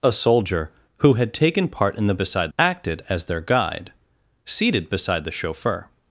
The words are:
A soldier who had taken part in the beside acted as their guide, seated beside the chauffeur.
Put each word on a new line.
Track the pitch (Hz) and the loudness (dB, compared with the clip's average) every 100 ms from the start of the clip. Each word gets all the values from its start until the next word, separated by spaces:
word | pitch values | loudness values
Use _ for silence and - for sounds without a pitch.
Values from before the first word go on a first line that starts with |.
A | 135 | 2
soldier | 110 120 120 101 87 78 _ _ _ | 2 4 4 2 -2 -4 _ _ _
who | 147 | 4
had | 120 113 | 4 0
taken | - 156 180 180 | 0 0 0 -4
part | - 101 | 0 -2
in | - 104 | 0 -2
the | 95 | 0
beside | 95 95 82 - | -2 -2 -2 0
acted | 175 180 - 80 - | 0 0 -6 -6 -4
as | 90 - | -4 -2
their | 85 | -6
guide, | - 123 85 80 87 _ _ _ _ _ | 0 0 0 -6 -14 _ _ _ _ _
seated | - - 233 123 80 | -4 0 0 0 -2
beside | 95 - 85 | -4 -2 -2
the | 78 | -4
chauffeur. | - 82 80 117 90 - _ _ | -6 -6 -4 -4 -4 -10 _ _